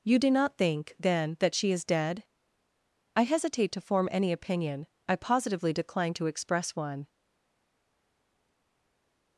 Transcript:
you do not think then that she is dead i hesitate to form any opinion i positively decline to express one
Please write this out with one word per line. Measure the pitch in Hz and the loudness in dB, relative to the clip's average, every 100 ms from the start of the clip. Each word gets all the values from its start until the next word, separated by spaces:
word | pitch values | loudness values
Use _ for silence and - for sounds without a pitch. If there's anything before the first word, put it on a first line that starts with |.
you | 214 247 | 4 4
do | 269 | 6
not | 262 277 - | 4 2 2
think | 180 151 151 - | 0 0 -6 -2
then | 185 170 156 165 | 0 2 0 0
that | 180 | 0
she | - 202 | 2 0
is | 180 | -2
dead | - 165 156 185 _ _ _ _ _ _ _ _ _ - | 0 0 0 -6 _ _ _ _ _ _ _ _ _ 0
i | |
hesitate | 240 320 330 - 196 | 2 2 0 0 -2
to | 190 | -2
form | - 196 185 | -2 0 2
any | 190 190 | 0 0
opinion | 170 - 175 156 139 147 _ - | -2 -2 -2 -2 -6 -12 _ -4
i | 185 | -4
positively | - 254 240 185 165 | 2 0 0 -2 0
decline | 160 - 196 170 | -2 -4 -2 -2
to | 170 160 | -2 -4
express | - - 175 170 | -4 -2 -2 -2
one | - 147 139 143 _ _ _ _ _ _ _ _ _ _ _ _ _ _ _ _ _ _ _ _ _ _ | -8 -8 -8 -12 _ _ _ _ _ _ _ _ _ _ _ _ _ _ _ _ _ _ _ _ _ _